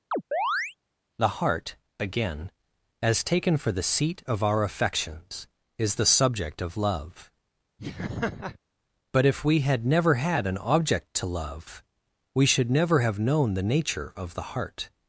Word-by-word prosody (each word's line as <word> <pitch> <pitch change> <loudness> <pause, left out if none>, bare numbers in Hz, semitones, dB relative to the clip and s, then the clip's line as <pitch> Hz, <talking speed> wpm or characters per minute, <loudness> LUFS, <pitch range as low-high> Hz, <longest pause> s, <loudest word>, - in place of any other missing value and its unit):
The - - 0
heart, - - -2 0.2
again, 95 -5 -4 0.5
as 115 -1 +3
taken 175 -1 +2
for - - -2
the - - -4
seat 155 +4 +1
of 110 -5 -2
our 105 0 +2
affections, 80 -3 -4 0.3
is 110 -3 0
the 115 - 0
subject 125 -2 +4
of 90 +1 -6
love; 90 -5 -4 1.8
but 130 0 +5
if 140 +1 +2
we 155 +1 +5
had 135 -4 0
never 165 +2 +4
had 160 - 0
an 95 0 -2
object 150 +11 0
to - - 0
love, 80 -3 -8 0.5
we 135 +1 +5
should 130 -2 +4
never 160 +3 +4
have 110 -4 0
known 130 -2 +2
the 95 +3 -2
nature 155 +3 -1
of 90 -2 -9
the - - -8
heart. - - -6
115 Hz, 145 wpm, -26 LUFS, 95-145 Hz, 1.8 s, but